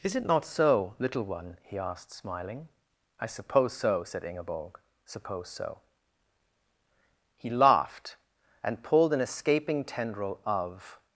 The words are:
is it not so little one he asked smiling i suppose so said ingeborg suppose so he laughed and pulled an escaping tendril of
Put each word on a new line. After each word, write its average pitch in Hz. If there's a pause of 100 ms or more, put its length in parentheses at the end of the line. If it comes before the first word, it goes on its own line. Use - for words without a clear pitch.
is 196
it 254
not -
so 113
little 123
one 87
he -
asked 92
smiling 101 (500)
i 113
suppose -
so 98
said -
ingeborg 85 (260)
suppose 95
so - (1600)
he 117
laughed 120 (460)
and 110
pulled 156
an 135
escaping 147
tendril 101
of 95 (160)